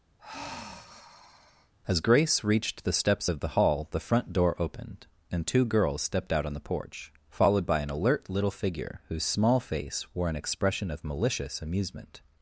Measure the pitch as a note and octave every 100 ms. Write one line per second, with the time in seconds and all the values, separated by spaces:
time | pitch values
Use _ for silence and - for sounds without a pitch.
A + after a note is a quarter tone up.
0 | _ _ - C#3 C#3+ A#2+ A2 G2 - -
1 | - - - - _ _ _ _ - F2
2 | A2+ B2 D#3+ - G#2 A2 - - - -
3 | - G2+ - D#2 - - F#2+ D2 D#2 -
4 | - A#2+ - F2+ F2 - E2 - - -
5 | - _ _ F2 E2 B2+ A#2+ G#2+ E2 C#2+
6 | - F#2+ - D#2 D2 D2 - E2+ - -
7 | - _ _ - G#2 G2+ F2 D#2 D2 D2
8 | G2+ D3 - F#2+ G2+ - G2 D#2+ - -
9 | _ D#2+ - - A2 B2+ - D2+ C#2+ -
10 | - F#2 F2 D#2 - - G2 - F#2+ D2+
11 | D#2 C#2+ A#2+ - C#2 - D#2 F#2 F#2 -
12 | - - _ _